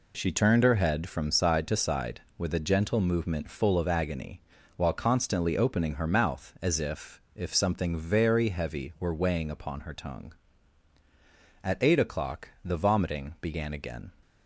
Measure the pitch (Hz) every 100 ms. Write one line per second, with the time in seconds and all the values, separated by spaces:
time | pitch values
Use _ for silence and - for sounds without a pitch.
0 | _ - 92 82 107 117 127 110 85 78
1 | 82 - 76 - 87 80 80 107 - 71
2 | 60 57 - - 82 82 78 95 104 113
3 | 90 87 82 78 - - 107 90 85 85
4 | 76 69 50 - _ - _ - 87 -
5 | 117 127 - 92 85 - 127 92 80 73
6 | 80 104 101 65 - - 92 80 73 73
7 | - - _ - 90 - 92 85 87 82
8 | 82 104 113 117 113 87 80 73 65 -
9 | 87 80 90 85 78 76 - 69 78 73
10 | 73 58 - - _ _ _ _ _ _
11 | _ _ _ - - _ 95 98 135 165
12 | 113 - 67 71 - - 87 85 98 107
13 | 85 73 69 82 85 78 76 73 64 58
14 | - - _ _